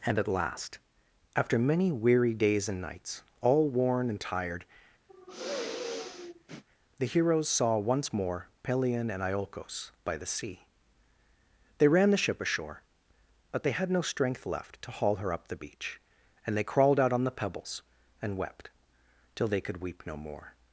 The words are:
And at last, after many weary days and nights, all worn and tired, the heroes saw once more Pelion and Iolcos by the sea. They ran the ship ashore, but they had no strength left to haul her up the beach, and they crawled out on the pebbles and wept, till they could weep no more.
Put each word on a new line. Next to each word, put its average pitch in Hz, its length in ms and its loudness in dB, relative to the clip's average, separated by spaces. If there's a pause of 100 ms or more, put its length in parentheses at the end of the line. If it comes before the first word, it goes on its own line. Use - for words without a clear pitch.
And 110 140 2
at 104 100 2
last, 90 520 -2 (560)
after 127 240 2
many 165 320 2
weary 120 420 4
days 104 340 2
and 95 140 -4
nights, 82 400 -12 (180)
all 147 300 4
worn 127 400 2
and 104 100 -4
tired, 90 460 -6 (2250)
the 131 60 0
heroes 165 420 2
saw 113 300 2
once 123 340 0
more 90 380 -2 (120)
Pelion 123 480 0
and 95 140 -4
Iolcos 95 680 -4 (120)
by 82 140 -2
the 87 100 -8
sea. - 380 -8 (1120)
They 147 120 8
ran 185 220 6
the 196 60 6
ship - 240 -2
ashore, - 420 -4 (680)
but 127 120 -4
they 139 100 2
had 180 180 -2
no 180 100 4
strength - 460 -2
left 78 360 -6
to - 80 -10
haul 104 260 2
her 92 160 -2
up - 160 -6
the 92 140 -8
beach, - 380 -12 (460)
and 107 100 0
they 104 80 0
crawled 139 340 4
out 127 140 4
on 123 120 2
the 131 140 -4
pebbles - 440 -8 (380)
and 101 180 -4
wept, - 320 -8 (640)
till 120 120 0
they 101 140 0
could 87 180 -8
weep 90 280 -8
no 80 100 -6
more. 76 380 -10 (180)